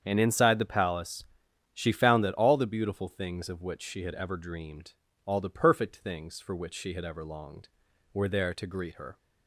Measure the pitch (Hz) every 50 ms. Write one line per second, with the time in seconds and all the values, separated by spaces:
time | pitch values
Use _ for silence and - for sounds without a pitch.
0 | _ 101 101 104 113 117 110 - 123 113 113 110 113 - - 107 92 87 87 87
1 | 87 - - - - - _ _ _ _ _ _ _ _ _ - - 117 107 -
2 | 127 120 120 113 104 95 - - 110 127 147 139 127 104 107 110 110 104 101 -
3 | 98 87 _ - 95 90 87 87 - - 90 85 90 92 82 - - - - 98
4 | 87 90 85 - 95 90 95 85 82 87 85 82 80 78 76 76 76 - _ _
5 | _ _ _ _ _ 98 98 101 95 95 _ - - 165 160 - 113 - - -
6 | _ 101 87 78 80 85 - - - - 95 85 87 80 - - - 95 85 87
7 | 85 85 78 80 80 78 78 76 76 73 76 - - _ _ _ _ _ _ _
8 | _ _ _ 98 101 95 98 101 92 87 85 - 107 92 90 95 90 82 - -
9 | 71 64 - _ _ _ _ _ _